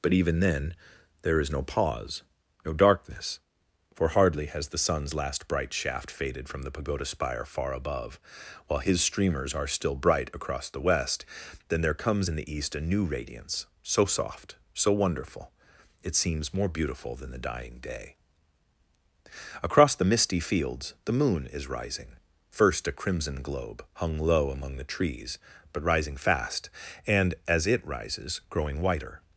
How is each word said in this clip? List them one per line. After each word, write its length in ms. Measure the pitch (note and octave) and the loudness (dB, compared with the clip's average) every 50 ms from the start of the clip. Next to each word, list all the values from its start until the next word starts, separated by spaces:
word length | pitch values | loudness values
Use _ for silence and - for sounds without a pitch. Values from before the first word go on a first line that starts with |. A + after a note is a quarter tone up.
But 120 | - E2+ F2+ | 4 6 4
even 260 | F#2 F2 E2+ E2 E2 | 6 6 4 4 4
then 360 | F#2+ F#2+ D2+ C#2 C#2+ D#2+ F2 - - - - - _ _ _ _ - | 4 4 2 2 -2 -4 -6 -8 -16 -20 -20 -20 _ _ _ _ 0
there 160 | E2 D#2+ D#2 | 2 2 2
is 120 | D2 C#2 | 2 2
no 100 | C#2+ C#2 | -2 -2
pause, 600 | C#2 - - - G2+ D#2 A#1+ A1 G1+ - - - _ _ _ _ _ _ _ _ _ | -4 0 0 2 2 2 0 -4 -8 -10 -12 -12 _ _ _ _ _ _ _ _ _
no 80 | D#2+ D#2+ | -6 6
darkness, 680 | D2+ F#2+ G2+ G2 - _ - - - - - - - _ _ _ _ _ _ _ _ _ _ _ | 8 8 8 8 6 _ -14 -12 -10 -8 -10 -10 -10 _ _ _ _ _ _ _ _ _ _ _
for 160 | - E2 D#2 | 0 0 4
hardly 380 | - G#2 G2 F#2 D#2 D2 D2+ | 6 8 8 8 6 2 -4
has 220 | D2+ - D#2 D2+ - | -4 -4 -6 -6 -4
the 80 | - | -2
sun's 360 | E2 - - E2 D2+ C#2+ C#2+ D2+ | -2 0 0 0 0 -2 -2 -2
last 340 | D2+ C#2+ C#2 C#2 - - | -4 -4 -4 -6 -8 -4
bright 240 | - D2 C#2 C2+ B1 | -2 -2 -2 -2 -4
shaft 380 | - - - C2+ B1+ B1 - - | -6 -6 -4 -4 -6 -6 -8 -10
faded 400 | - - C#2+ C2+ B1 C2 B1 - | -8 -4 -4 -4 -4 -6 -10 -10
from 140 | - C#2 C2+ | -10 -8 -8
the 80 | C2 | -8
pagoda 340 | C2 - C#2+ D2 D2 C#2 C2+ | -8 -8 -4 -4 -4 -4 -4
spire 400 | - - - D2 B1+ B1 A#1 A#1 | -6 -4 -4 -4 -2 -2 -6 -8
far 280 | - - - C2 C2+ C2 | -6 -6 -4 -4 -4 -4
above, 460 | C2+ B1+ D2 C#2+ B1 A1+ A1 - - _ - - - - - - - _ | -4 -4 -4 -4 -4 -6 -8 -12 -18 _ -20 -20 -18 -18 -18 -18 -20 _
while 140 | _ D2+ C2+ | _ -2 0
his 220 | C2+ F#2+ F#2 E2+ | 2 2 2 4
streamers 520 | - - - - G2 F#2 D#2+ C2+ C2+ C#2+ D2+ | 2 0 2 2 2 2 2 0 -2 -4 -4
are 140 | D2+ D2 | -4 -2
still 280 | C#2+ - - F2 D#2 C#2 | -2 -4 -2 0 -2 -2
bright 360 | C2+ - F2 D#2+ C#2+ A#1+ - - | 4 4 4 4 4 0 -6 -10
across 360 | D2 - - C2 B1+ - - | -10 -6 -6 -6 -6 -6 -10
the 120 | - C#2 | -10 -2
west, 420 | C#2 F2+ F2 C#2+ B1 - - - - - - - - - - - _ | 2 2 4 4 2 -2 -4 -6 -8 -16 -16 -16 -16 -16 -18 -20 _
than 140 | _ E2 E2 | _ 0 2
there 120 | D#2+ D#2 D2 | 2 0 0
comes 340 | - - - G#2 G2+ F#2+ | 0 0 0 0 2 0
in 120 | F2+ D#2+ | 0 -2
the 120 | D#2 - - | -4 -4 -6
east 240 | D2+ D2+ C#2+ - - | -6 -6 -6 -6 -6
a 60 | C#2+ | -4
new 240 | D2+ E2 F#2+ G#2 G2+ | -2 0 0 0 2
radiance, 640 | D#2 C#2 A#1+ A#1 - A#1 A#1 - - - - - _ _ _ | 0 -2 -4 -6 -10 -14 -14 -10 -8 -8 -8 -8 _ _ _
so 240 | _ - - - G2+ | _ 0 2 4 4
soft, 500 | G2 - - C2 - - - - - - _ _ _ _ | 4 2 -2 -2 -4 -6 -14 -18 -20 -20 _ _ _ _
so 200 | - - G#2 G2+ | 0 2 2 4
wonderful, 580 | G2+ G2+ F#2 D#2 C2 C2+ - - - - - _ _ _ _ - - - _ _ _ | 4 4 2 2 -2 -6 -10 -12 -16 -16 -16 _ _ _ _ -20 -20 -20 _ _ _
it 140 | - D#2 D2+ | -8 -2 -2
seems 380 | - - F2 E2 D#2 D2+ - - | 0 0 0 0 -2 -4 -2 -2
more 160 | F#2 G2+ F#2 | 0 -2 0
beautiful 460 | D#2+ D#2+ D#2 C2+ B1 - - A#1+ B1 | 0 -2 -2 -2 -2 -6 -8 -10 -8
than 160 | B1 C2+ C2 | -8 -10 -10
the 60 | B1 | -10
dying 420 | B1 B1 B1 A#1+ B1 A#1+ A#1+ A#1+ A#1+ | -8 -6 -6 -6 -6 -10 -12 -14 -12
day. 340 | B1 - B1 - - - - _ _ _ _ _ _ _ _ _ _ _ _ _ _ _ _ _ _ _ _ _ _ - - - - - - - | -10 -8 -8 -8 -10 -16 -20 _ _ _ _ _ _ _ _ _ _ _ _ _ _ _ _ _ _ _ _ _ _ -20 -18 -16 -16 -14 -10 -6
Across 340 | - - - C#3+ D3 C#3+ - | -4 4 8 8 8 8 6
the 100 | - G#2 | 2 4
misty 340 | F#2 A2+ A#2 - - G2 E2+ | 4 4 4 2 0 0 -2
fields 540 | D#2 - G#2+ F2 C#2 B1+ B1 C2 - - - _ _ | 0 0 0 0 0 0 -4 -6 -10 -14 -14 _ _
the 80 | - | -2
moon 360 | A#2 C3 D3 C3+ F#2+ D2+ C2 | 0 2 2 2 2 0 -2
is 200 | B1+ C#2 C#2+ C#2 | -6 -8 -8 -6
rising; 480 | C#2 B1+ A#1+ A#1+ A#1 - - B1 - - - _ _ _ _ _ | -6 -6 -8 -6 -8 -8 -10 -10 -14 -20 -20 _ _ _ _ _
first 400 | _ - - G#2+ F#2+ E2+ - - | _ 4 6 6 6 6 4 -4
a 60 | D#2+ D2 | -4 -6
crimson 480 | - - G2+ F#2 E2 D2 D2 C2+ C2+ | -4 -4 -2 -2 -2 -2 -4 -6 -6
globe 420 | C2+ C#2 C#2+ C2 A#1 A1+ G#1+ - - _ _ | -6 -6 -6 -6 -6 -8 -12 -14 -18 _ _
hung 220 | - F2 E2 D#2 | -4 -2 -2 0
low 340 | D#2 D#2 E2 E2 D#2 C#2+ C#2 | 0 4 4 4 4 4 2
among 260 | C2+ C2+ C2+ C2+ C2+ | -2 -6 -6 -8 -8
the 80 | C2+ C2 | -8 -8
trees, 560 | - - - F#2+ D#2 B1+ A#1+ - C2+ - - _ - - - _ - | -10 -4 -2 -2 -2 -2 -6 -10 -12 -12 -12 _ -20 -20 -20 _ -10
but 100 | - D2+ | -10 -4
rising 340 | D2+ E2+ E2 D#2+ D#2 D2 C#2 | 0 2 2 2 0 -2 -6
fast, 540 | C2+ - - E2+ C2 A1+ - - - - - - - - - - - - | -2 0 2 2 2 0 -6 -8 -8 -10 -10 -16 -16 -16 -16 -16 -10 0
and 300 | - G#2 G2 F#2+ F2+ - - _ - | 2 2 4 4 2 0 -2 _ 0
as 180 | E2 E2 D#2 | 0 2 2
it 180 | G2 B2 G2+ - | 2 0 0 -2
rises 580 | D2+ C#2 A#1 G#1+ - - - - - - - - _ | -8 -10 -8 -8 -10 -10 -10 -8 -10 -10 -10 -12 _
growing 320 | - E2+ D2+ D2 C#2+ D2+ | -2 -2 -2 0 -2 0
whiter. 420 | E2+ F#2+ F2+ - - - - - _ _ _ | 0 0 0 0 -4 -10 -14 -18 _ _ _